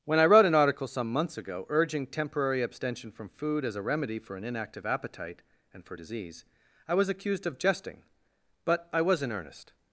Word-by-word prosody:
When 155 -1 +1
I 160 - +8
wrote 215 +5 +10
an 170 -4 +4
article 140 -2 +4
some 120 -3 -4
months 155 +5 -2
ago 95 -1 -8
urging 150 -3 +1
temporary 140 -2 -1
abstention 120 -1 -6
from 105 -1 -13
food 150 0 -3
as 120 -5 -3
a 100 - -6
remedy 135 -3 -2
for 100 -3 -11
an 95 - -11
inactive 115 -3 -7
appetite - - -5 0.3
and - - -18
for - - -11
disease, 85 -1 -10 0.4
I 175 - 0
was 195 +1 +3
accused 195 0 -3
of 130 - -4
jesting, 195 +1 -1 0.6
but 170 0 0
I 165 - +2
was 175 -1 +3
in 125 -5 -3
earnest. 85 -9 -11
140 Hz, 200 wpm, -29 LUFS, 115-165 Hz, 0.6 s, wrote